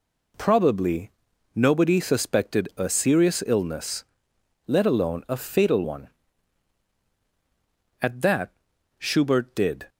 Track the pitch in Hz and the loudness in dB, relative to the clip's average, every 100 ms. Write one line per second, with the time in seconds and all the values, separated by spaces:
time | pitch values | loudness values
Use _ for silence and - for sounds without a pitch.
0 | _ _ _ - - 226 170 98 92 82 | _ _ _ -6 2 4 4 2 -2 -2
1 | 98 _ _ _ _ 113 127 151 165 180 | -6 _ _ _ _ 0 2 4 2 2
2 | - 127 - 107 - 107 92 - 92 - | 0 -2 0 -2 0 -4 -4 -6 -4 0
3 | 131 156 175 - - 110 87 78 - - | 2 4 2 0 -2 -2 -2 -6 -8 -12
4 | _ _ _ _ _ _ - 151 208 120 | _ _ _ _ _ _ -2 0 2 0
5 | 85 85 - 131 - - 196 117 82 71 | 0 -4 -6 -10 -2 0 2 0 -2 -8
6 | 67 _ _ _ _ _ _ _ _ _ | -16 _ _ _ _ _ _ _ _ _
7 | _ _ _ _ _ _ _ _ _ _ | _ _ _ _ _ _ _ _ _ _
8 | 123 123 175 151 90 _ _ _ _ _ | -6 -2 0 0 -4 _ _ _ _ _
9 | - 156 143 127 120 - 92 67 - | -4 -2 2 0 0 -2 -2 -2 -14